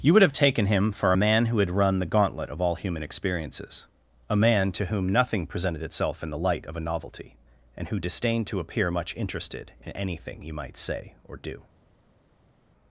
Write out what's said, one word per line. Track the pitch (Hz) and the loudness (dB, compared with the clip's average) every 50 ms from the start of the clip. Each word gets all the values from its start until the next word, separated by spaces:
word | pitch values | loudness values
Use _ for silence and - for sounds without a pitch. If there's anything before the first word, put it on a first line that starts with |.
| - | 6
You | 147 175 | 8 8
would | 214 190 | 8 6
have | 156 - | 6 4
taken | - 147 139 131 - 104 | 4 2 4 4 2 2
him | 98 110 95 101 110 | 2 2 2 2 0
for | 101 - - 92 | 0 0 2 4
a | 92 | 4
man | 92 101 107 110 113 120 | 4 4 4 4 4 2
who | 113 120 107 | 2 2 2
had | 98 87 | 2 2
run | 90 101 98 98 95 92 | 2 2 2 4 2 0
the | 92 | -2
gauntlet | 85 - 107 101 82 57 76 76 - | 2 4 4 4 2 0 -6 -8 -8
of | 73 80 | -4 -2
all | 90 87 85 | 0 0 0
human | - - 95 85 80 | -2 -4 -4 -4 -4
experiences | 76 73 - - - 95 90 85 78 73 - - - - - - - _ _ _ _ _ _ _ _ _ | -6 -6 -6 -2 -2 -2 -2 -2 -4 -6 -8 -8 -8 -8 -10 -10 -10 _ _ _ _ _ _ _ _ _
a | 107 | 2
man | 101 107 117 113 101 98 98 | 4 4 6 4 4 2 0
to | 87 - 101 | 0 -2 -2
whom | 82 107 101 92 92 | -2 0 0 0 2
nothing | 98 117 127 - - 98 85 | 2 2 2 2 0 -2 -2
presented | - - 92 85 90 82 76 | -4 -4 -2 -2 -2 -2 -2
itself | 78 78 - - 92 78 73 - | -4 -4 -2 0 0 -2 -2 -4
in | - 78 | -8 -6
the | 76 | -4
light | 76 85 92 87 78 - | -2 0 0 0 -2 -4
of | - 80 | -8 -8
a | 82 | -6
novelty, | 80 82 82 82 - - - - - - _ _ _ _ _ _ _ _ _ | -4 -4 -4 -6 -6 -10 -14 -14 -16 -16 _ _ _ _ _ _ _ _ _
and | - 90 - | -12 -8 -6
who | 113 98 | -6 -4
disdained | 90 90 - - - 117 117 117 110 | -2 0 0 0 0 0 0 0 -2
to | - - 95 | -2 -4 -4
appear | 80 - - 113 98 87 | -4 -2 0 0 0 2
much | 87 87 82 - - | 0 -2 -2 -4 -6
interested | - 120 90 - 78 - - - 62 - - - - | -6 -6 -4 -4 -4 -4 -4 -6 -8 -12 -14 -20 -16
in | - - | -14 -12
anything | - - 98 95 85 87 - - - - | -8 -6 -4 -4 -6 -6 -8 -12 -12 -10
you | - 80 | -12 -10
might | 76 76 69 64 - | -8 -8 -10 -6 -2
say | - - - 76 53 50 - - _ _ | -2 -2 -2 -2 -6 -8 -14 -20 _ _
or | - 73 73 | -16 -16 -10
do. | - 78 76 - - _ _ _ _ _ _ _ _ _ _ _ _ _ _ _ _ _ _ _ _ _ _ _ _ _ | -8 -10 -10 -10 -16 _ _ _ _ _ _ _ _ _ _ _ _ _ _ _ _ _ _ _ _ _ _ _ _ _